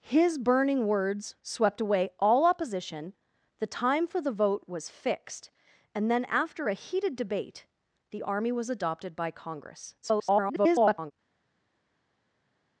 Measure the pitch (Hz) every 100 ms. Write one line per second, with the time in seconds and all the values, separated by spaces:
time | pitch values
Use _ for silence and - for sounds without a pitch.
0 | - 294 349 311 240 254 269 277 208 208
1 | 190 202 - - - - 208 208 214 196
2 | 185 _ 202 247 330 349 294 190 - 156
3 | 165 - _ _ _ _ 214 - 247 294
4 | 330 370 277 202 208 202 - 175 - -
5 | 254 - - - - _ _ _ _ 208
6 | 220 240 254 240 320 - 269 202 - 370
7 | 392 254 208 196 - - _ _ _ _
8 | _ 208 - 202 233 240 233 240 170 165
9 | 185 160 165 - 165 156 - - - _
10 | - 214 - 202 196 196 311 339 214 208
11 | 156 _ _ _ _ _ _ _ _ _
12 | _ _ _ _ _ _ _ _